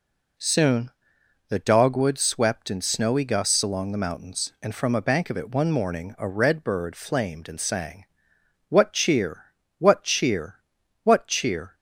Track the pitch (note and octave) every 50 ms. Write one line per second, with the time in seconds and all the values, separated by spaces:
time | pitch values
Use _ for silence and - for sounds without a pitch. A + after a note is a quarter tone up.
0 | _ _ _ _ _ _ _ _ - - - E3+ D#3 C#3 B2 A#2 A#2+ A#2+ _ _
1 | _ _ _ _ _ _ _ _ _ _ G#2+ F#2 _ - A2 A2+ B2 C3 B2+ B2+
2 | C3+ C#3 C#3 - - - - - A#2+ A2 A2+ _ _ - G#2 F#2 - - - -
3 | A2+ A2+ B2 C#3+ C#3 B2+ A2+ G2+ G2 - - - - G2+ G2 F#2 F#2+ G2+ G2+ G#2
4 | G2 F2 E2+ - - F2+ F2 - - - _ _ - G#2+ - - - B2 A#2+ A2
5 | - - B2+ E3+ F3 - G#2 F#2+ - - - C3+ D#3 E3+ D#3+ C3 G2 F2+ F2 E2
6 | E2+ F#2+ A2 - G#2+ G2 F#2 G#2 A#2 C#3+ E3 D#3 _ A#2+ G2+ F2+ E2+ E2+ E2+ -
7 | - - D#3 C3+ A2 F2+ D#2 D#2+ D#2+ - E2 E2 - - A2 F#2+ E2 D2+ E2 G2
8 | G2 _ _ _ _ _ _ _ _ _ _ _ _ _ D3 F#3+ G#3 - - -
9 | - - D#3 A#2+ F#2+ D#2 D#2 - - _ _ _ _ _ _ _ D#3+ G3+ F#3+ -
10 | _ - - - - C3 G#2 F2 D2+ - - _ _ _ _ _ _ _ _ _
11 | _ G#3+ A3+ G#3+ _ - - - - A#2+ F#2 D#2+ E2 F#2+ _ _